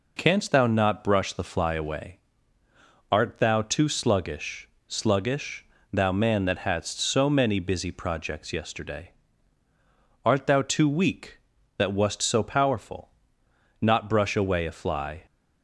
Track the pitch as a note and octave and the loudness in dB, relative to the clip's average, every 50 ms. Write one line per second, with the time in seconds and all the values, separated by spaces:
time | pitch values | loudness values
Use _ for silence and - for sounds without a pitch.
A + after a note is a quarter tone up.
0 | _ _ _ - - D#3 F#3 G#3 - - - C3+ B2 A#2 A2 A2 G#2+ G#2 G2 - | _ _ _ 0 2 2 2 2 0 2 2 4 4 4 4 4 2 2 0 -2
1 | - G2+ G2+ G2 F#2 - - - F2 - - F#2 F2 E2 E2 D#2+ D#2 D2+ D2+ D2+ | 0 2 2 2 2 -2 -6 -8 -10 -4 -2 -2 0 0 -2 -2 -4 -6 -6 -8
2 | - F#2 F2+ _ _ _ _ _ _ _ _ _ _ _ _ _ _ _ _ _ | -10 -14 -18 _ _ _ _ _ _ _ _ _ _ _ _ _ _ _ _ _
3 | _ _ G2+ G#2 A#2 G#2 - - B2 A2+ A2 A2 G#2+ - - - D3+ D3 - - | _ _ 2 2 2 0 0 0 2 2 2 2 0 -2 0 0 0 0 0 -2
4 | - A#2+ G#2 F#2+ E2+ E2 D2 D2 - - - - - _ _ _ _ _ - - | 0 2 2 2 0 -4 -10 -8 -10 -12 -12 -14 -18 _ _ _ _ _ -10 -2
5 | - A2 G2+ G2 F#2+ A#2+ C3+ D3+ - - - - _ _ _ _ _ _ - G2+ | 2 2 2 2 0 -4 -6 -6 -8 -12 -14 -16 _ _ _ _ _ _ 0 0
6 | F#2+ F#2+ F#2 G2 A2 A2+ A2 G2+ F#2+ F#2 F2+ F2 - G2+ F2+ E2+ - - - - | 0 2 2 2 2 2 2 2 0 0 -2 -2 -2 -2 -2 -2 -4 -8 -8 -6
7 | - - - C3+ C#3 C#3+ D3 C#3 B2+ A2 G#2 G2 F2 F#2+ F#2+ E2+ - F2+ E2+ - | -6 -2 0 0 2 2 2 2 2 2 0 -2 -2 -2 -4 -2 -4 -8 -8 -6
8 | - F#2 E2 D#2 - - D#2 D#2 - - - D#2+ D2+ - - - D2+ D2 D2 D2 | -6 -6 -6 -4 -6 -8 -10 -10 -10 -8 -8 -8 -8 -8 -14 -12 -10 -10 -10 -12
9 | F2+ - _ _ _ _ _ _ _ _ _ _ _ _ _ _ _ _ _ _ | -12 -16 _ _ _ _ _ _ _ _ _ _ _ _ _ _ _ _ _ _
10 | _ _ _ _ _ A2+ C3 C#3 - - C#3+ C#3 B2+ - - - D#3 D3 C#3 D#3+ | _ _ _ _ _ 2 2 2 4 2 2 2 2 0 0 2 2 2 2 2
11 | G3 - - - - - - _ _ _ _ _ _ _ _ - G2+ F#2 G2+ G2 | 0 0 -2 -4 -14 -20 -20 _ _ _ _ _ _ _ _ -2 -2 0 2 0
12 | G#2 G#2 - - - - - A2 G2+ - - C#3 C#3 C#3 B2+ G2 - - - - | 0 0 0 -4 -4 0 0 0 0 0 0 2 2 2 0 -4 -6 -14 -16 -16
13 | - _ _ _ _ _ _ _ _ _ _ _ _ _ _ _ - A2 A2 A2+ | -16 _ _ _ _ _ _ _ _ _ _ _ _ _ _ _ 2 2 2 2
14 | G#2 G2+ A2 G#2+ G2+ - - G#2+ G2 F#2+ F#2 F2 E2 D#2+ - - - F#2 D#2 C#2+ | 2 2 2 2 2 2 0 0 0 2 0 0 0 -4 -6 -4 -4 -2 -2 -2
15 | C#2 D2 D2+ E2 - _ _ _ _ _ _ _ | -4 -6 -8 -12 -16 _ _ _ _ _ _ _